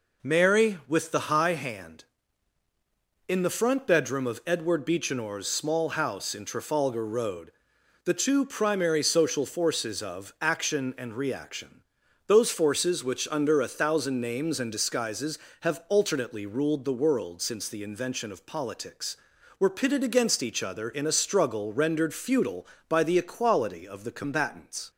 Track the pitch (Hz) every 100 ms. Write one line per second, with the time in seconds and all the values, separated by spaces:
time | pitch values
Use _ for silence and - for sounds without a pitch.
0 | _ _ 131 160 185 208 220 180 127 151
1 | - 147 - 151 170 165 131 104 82 80
2 | _ _ _ _ _ _ _ _ _ _
3 | _ _ - 185 175 - 233 269 269 165
4 | 120 135 127 110 - 175 160 165 135 170
5 | - 131 110 101 95 - 151 165 156 -
6 | 143 98 - 104 101 120 - 151 139 117
7 | 110 117 113 87 80 _ _ _ _ _
8 | - 175 - 277 269 - 214 202 170 156
9 | 135 165 151 143 131 - 165 - 117 95
10 | 104 90 101 _ 160 160 - 151 127 127
11 | 123 107 139 95 76 - - _ _ _
12 | _ _ - 214 233 - 156 135 175 170
13 | 127 - - 151 147 151 117 - 151 160
14 | 131 131 120 120 160 139 117 107 - 135
15 | 113 104 151 151 - - 170 151 - 208
16 | 202 151 117 110 101 117 147 151 135 120
17 | 156 123 87 87 - 110 - 107 104 104
18 | 127 123 113 95 - 160 120 92 90 _
19 | - - _ _ - _ 190 190 269 277
20 | 247 247 233 - 120 - 101 92 113 143
21 | 151 - - 196 147 110 107 107 156 160
22 | 160 - - 254 135 90 - - _ 160
23 | 160 175 175 - 233 180 107 87 95 98
24 | 110 - 143 147 139 87 - - -